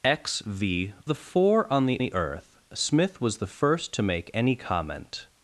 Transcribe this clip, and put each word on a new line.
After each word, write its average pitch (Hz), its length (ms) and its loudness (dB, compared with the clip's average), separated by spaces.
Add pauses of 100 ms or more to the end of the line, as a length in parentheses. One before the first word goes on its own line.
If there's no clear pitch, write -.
X - 420 0
V 98 480 -2 (140)
The 151 80 -2
four 202 580 2
on 135 140 4
the 127 160 0
the 123 160 -2
earth, 82 460 -4 (160)
Smith 175 440 0
was 117 200 -2
the 98 80 -4
first - 480 -2
to 113 80 0
make 87 320 -2
any 123 200 2
comment. 78 720 -6 (160)